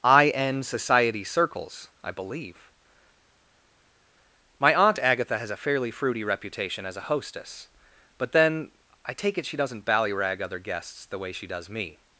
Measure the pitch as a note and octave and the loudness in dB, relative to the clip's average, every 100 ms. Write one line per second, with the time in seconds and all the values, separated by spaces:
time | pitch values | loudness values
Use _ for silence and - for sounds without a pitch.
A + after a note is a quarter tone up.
0 | B2 C#3 D3 C3 C3+ C3+ C3 A#2 - B2 | 8 8 8 2 -2 -2 -4 -6 4 4
1 | A#2 G#2+ F#2+ - E3+ - - - - _ | 4 0 -4 0 0 -2 -10 -14 -20 _
2 | - F2 F#2+ C#3+ G#2+ - - _ _ _ | -10 -8 -8 -8 -10 -16 -20 _ _ _
3 | _ _ _ _ _ _ _ _ _ _ | _ _ _ _ _ _ _ _ _ _
4 | _ _ _ _ _ _ C#3 D#3+ G#3 F#3 | _ _ _ _ _ _ 4 8 4 4
5 | B2+ B2 A#2+ A2 A2+ G2+ D3 C#3 A#2+ - | 2 2 0 -2 -4 -4 -2 0 -2 -2
6 | C3+ A2+ G#2 G2 G2+ - F#2+ - F#2+ F#2 | -2 0 -2 -2 -4 -6 -6 -6 -8 -10
7 | - D3 - - - - - _ _ _ | -4 -4 -4 -14 -14 -18 -20 _ _ _
8 | _ _ B2 D#3+ D#3+ D#3+ D3+ _ _ _ | _ _ 2 4 4 2 -8 _ _ _
9 | - C3 G3+ G3 C#3+ D3 C3+ A#2 G2+ A2 | -12 -4 -2 -2 -6 -4 -4 -4 2 2
10 | G#2+ G2 F#2+ F#2+ F#2+ F#2 F#2+ F2 - - | 2 0 -2 -2 -6 -6 -6 -8 -8 -18
11 | - G2 F#2 F2+ F2+ F2 E2+ A2 F2 D2+ | -12 -8 -8 -10 -10 -10 -8 -8 -8 -12
12 | _ | _